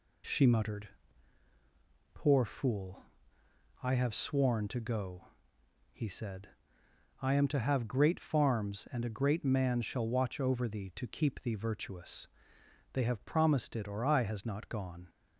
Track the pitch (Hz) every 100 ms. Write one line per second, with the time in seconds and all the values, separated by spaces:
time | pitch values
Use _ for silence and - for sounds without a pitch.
0 | _ _ - - 127 113 110 104 104 -
1 | _ - _ _ _ _ _ _ _ _
2 | _ - 151 139 120 - 131 104 95 95
3 | - _ _ _ _ _ _ _ 127 127
4 | 123 - - 143 131 117 104 123 113 113
5 | 95 90 - _ _ _ _ _ _ -
6 | 107 - 104 95 - _ _ _ _ _
7 | _ _ 131 139 143 139 113 143 113 127
8 | 151 - - 156 147 117 101 101 - 120
9 | 120 110 139 160 135 131 127 120 113 127
10 | 113 127 127 - 131 123 120 104 95 -
11 | 117 - 151 - 123 107 113 107 - 90
12 | - - - _ - - - - _ 131
13 | 120 120 - 160 160 139 - 113 101 101
14 | 127 147 107 107 113 101 - 110 92 85
15 | 90 _ _